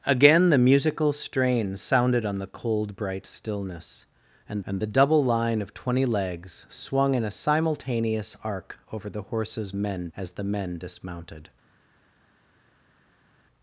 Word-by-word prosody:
Again 145 +6 +8
the 150 - +6
musical 140 +4 +4
strain 125 -8 0
sounded 125 +1 +3
on 100 -1 -2
the 95 - -6
cold, 105 -1 -3
bright 95 -1 -5
stillness, 100 -6 -7 0.4
and 105 -1 -4
and 95 0 -4
the 110 - -1
double 140 +7 +5
line 115 -3 +1
of 100 - -11
twenty 130 +1 0
legs 95 -6 -3
swung 135 0 0
in 120 - +1
a 105 - -3
simultaneous 125 -7 0
arc 100 -4 -7
over 105 -1 -7
the 105 0 -7
horses' 110 -1 -4
men 100 -3 -4
as 90 -2 -7
the 100 - -7
men 100 -4 -4
dismounted. 85 -3 -12
110 Hz, 135 wpm, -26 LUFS, 95-130 Hz, 0.4 s, Again